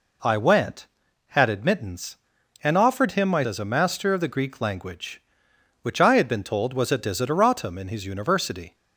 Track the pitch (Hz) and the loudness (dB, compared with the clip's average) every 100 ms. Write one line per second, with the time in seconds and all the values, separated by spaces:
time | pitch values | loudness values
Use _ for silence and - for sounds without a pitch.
0 | _ _ 120 110 127 202 104 - - _ | _ _ 0 2 4 2 2 -10 -20 _
1 | _ _ _ - 120 98 131 110 101 90 | _ _ _ 4 4 2 -2 -2 -4 -10
2 | - - _ _ _ _ 147 170 240 254 | -12 -16 _ _ _ _ 0 4 4 2
3 | 247 - 190 170 120 98 101 127 175 - | 0 0 0 0 0 -4 -2 0 0 0
4 | 196 190 165 135 135 - 110 95 92 87 | -2 -2 -2 -2 -4 -4 -4 -4 -10 -12
5 | - - _ _ _ _ _ _ 117 - | -14 -16 _ _ _ _ _ _ -8 4
6 | 185 262 127 113 - 107 120 127 120 131 | 4 6 2 -2 -2 -2 -2 -2 -2 -2
7 | 110 92 123 160 226 247 101 90 95 107 | -2 -4 -2 2 2 2 -6 -8 -8 -8
8 | 98 98 120 190 - 90 87 _ _ | -8 -6 0 0 -2 -8 -12 _ _